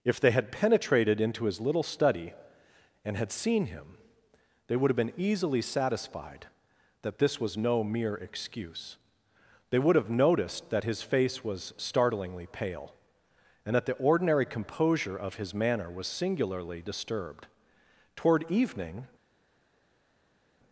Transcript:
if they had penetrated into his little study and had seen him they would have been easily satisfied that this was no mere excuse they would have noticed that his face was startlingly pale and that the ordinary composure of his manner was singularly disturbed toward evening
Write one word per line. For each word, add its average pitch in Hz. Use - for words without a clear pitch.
if 120
they 127
had 117
penetrated 117
into 113
his 101
little 151
study 92
and 104
had 107
seen 220
him 80
they 120
would 135
have 127
been 113
easily 175
satisfied -
that 104
this 139
was 107
no 117
mere 107
excuse -
they 123
would 160
have 110
noticed 123
that 104
his 110
face 131
was 98
startlingly 95
pale 85
and 110
that 123
the 127
ordinary 151
composure 143
of 98
his 95
manner 107
was 92
singularly 92
disturbed 92
toward 165
evening 127